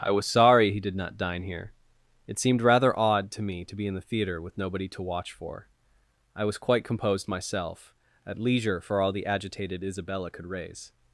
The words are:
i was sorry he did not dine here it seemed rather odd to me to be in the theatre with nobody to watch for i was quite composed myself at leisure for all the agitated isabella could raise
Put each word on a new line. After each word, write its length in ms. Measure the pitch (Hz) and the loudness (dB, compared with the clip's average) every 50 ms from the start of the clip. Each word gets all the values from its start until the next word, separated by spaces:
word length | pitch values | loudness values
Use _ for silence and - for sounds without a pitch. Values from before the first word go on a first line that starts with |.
| - | 2
i 60 | 101 | 2
was 160 | 101 101 101 | 2 2 0
sorry 480 | - - 120 117 120 123 120 110 101 | 2 4 8 8 10 8 8 6 4
he 80 | 101 104 | 2 -2
did 160 | 98 101 92 | -4 -4 -4
not 220 | 95 90 - - 98 | -4 -6 -6 -6 -6
dine 240 | 95 90 87 90 | -6 -4 -4 -6
here 320 | 90 95 90 87 95 104 - _ _ _ _ _ _ _ _ _ _ | -6 -8 -8 -8 -10 -12 -16 _ _ _ _ _ _ _ _ _ _
it 120 | - 107 - | -10 -8 0
seemed 240 | - 131 127 117 | 2 2 2 6
rather 360 | 113 120 120 123 131 127 - - | 6 6 6 8 6 4 4 4
odd 320 | 110 110 107 101 98 101 | 2 4 4 2 0 -2
to 100 | - - | -6 -6
me 240 | 107 101 90 87 85 | -6 -6 -6 -8 -10
to 100 | - - | -10 -6
be 100 | 101 104 | -4 -4
in 80 | 101 95 | -4 -4
the 60 | 92 | -6
theatre 400 | - _ 117 110 104 92 87 82 | -6 _ -2 -2 -2 -2 -4 -6
with 160 | 82 87 _ | -8 -10 _
nobody 320 | - 98 92 90 95 95 92 | -4 -4 -4 -2 -4 -6 -6
to 140 | - - | -8 -8
watch 320 | 92 90 87 87 87 - - | -6 -4 -4 -6 -6 -8 -14
for 340 | - 82 82 - - - _ _ _ _ _ _ _ _ _ _ _ _ _ _ | -12 -12 -12 -12 -14 -16 _ _ _ _ _ _ _ _ _ _ _ _ _ _
i 120 | 95 107 | -2 -2
was 100 | 107 104 | -2 -2
quite 300 | - - - 123 117 - | -2 2 2 2 2 2
composed 420 | - 120 104 - 107 98 98 - - | -2 -4 0 2 0 0 0 0 -4
myself 680 | 95 90 - - - 98 87 82 90 - - - _ _ _ _ _ _ _ | -6 -6 -4 -4 -4 -4 -4 -6 -8 -12 -18 -20 _ _ _ _ _ _ _
at 120 | 98 98 98 | -12 -8 -2
leisure 420 | 113 123 127 123 110 110 95 85 | 0 2 2 2 2 0 -2 -2
for 220 | - - 104 98 | -2 0 2 2
all 100 | 95 98 | 2 2
the 140 | 98 101 - | 0 -2 -2
agitated 580 | 98 101 98 98 95 - - 101 90 92 87 95 | -2 -2 -2 -2 -6 -8 -8 -8 -6 -6 -6 -6
isabella 460 | 98 92 98 87 90 95 95 90 85 | -6 -6 -6 -6 -6 -6 -6 -6 -8
could 160 | - - 90 | -10 -12 -10
raise 460 | 87 92 90 80 85 - - - - _ _ _ _ | -10 -8 -8 -8 -10 -12 -16 -18 -20 _ _ _ _